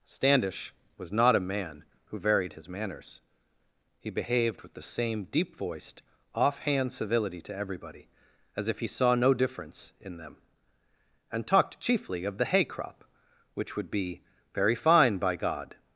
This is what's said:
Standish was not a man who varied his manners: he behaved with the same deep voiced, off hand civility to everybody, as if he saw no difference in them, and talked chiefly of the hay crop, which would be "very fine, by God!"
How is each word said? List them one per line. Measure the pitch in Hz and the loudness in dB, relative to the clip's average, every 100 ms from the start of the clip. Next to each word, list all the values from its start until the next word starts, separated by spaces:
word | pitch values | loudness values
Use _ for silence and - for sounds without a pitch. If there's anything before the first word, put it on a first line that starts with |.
Standish | _ - 135 139 98 - - _ _ - | _ 0 4 4 2 -4 -14 _ _ -12
was | 85 | -4
not | 107 120 | 4 6
a | 110 | 4
man | 92 101 87 76 - _ | 2 -4 -4 -10 -20 _
who | _ 104 | _ -2
varied | 101 104 90 | 2 2 2
his | - 82 | -8 -10
manners: | 92 107 69 - - _ _ _ _ _ _ _ _ | -6 -6 -8 -14 -18 _ _ _ _ _ _ _ _
he | 110 | -6
behaved | 95 101 123 117 - | -6 0 2 0 -2
with | - | -16
the | - | -14
same | - - 117 110 | -8 -4 -2 -2
deep | 92 147 180 | -2 -2 -2
voiced, | - 95 80 - - _ _ _ | -4 -6 -6 -12 -18 _ _ _
off | 113 135 - | 2 2 2
hand | - 139 127 | -2 0 -2
civility | - 107 117 104 85 | -4 0 0 0 -6
to | - | -10
everybody, | 98 101 90 80 - - _ _ _ _ | -6 -4 -6 -8 -14 -20 _ _ _ _
as | - 104 | -4 -2
if | 120 | -2
he | 113 | -6
saw | - 123 | 2 4
no | 120 127 | 6 4
difference | 123 127 - 78 - - _ | 4 0 -2 -12 -12 -16 _
in | 95 87 | -12 -12
them, | 78 - _ _ _ _ _ _ _ _ _ | -12 -16 _ _ _ _ _ _ _ _ _
and | 117 117 | -6 4
talked | 190 - - | 4 4 -2
chiefly | - 240 - 90 | 0 0 0 -4
of | 95 98 | -2 -2
the | |
hay | 123 196 | 0 2
crop, | 170 - - - - _ _ _ _ | 0 -6 -10 -12 -20 _ _ _ _
which | - 107 | -6 -4
would | - 90 | -6 -4
be | 104 90 85 _ _ _ | -2 -2 -6 _ _ _
"very | - 101 | 0 2
fine, | 117 160 170 131 98 | 2 6 6 6 2
by | 92 | -2
God!" | 90 95 76 69 - _ | 0 -2 -2 -8 -16 _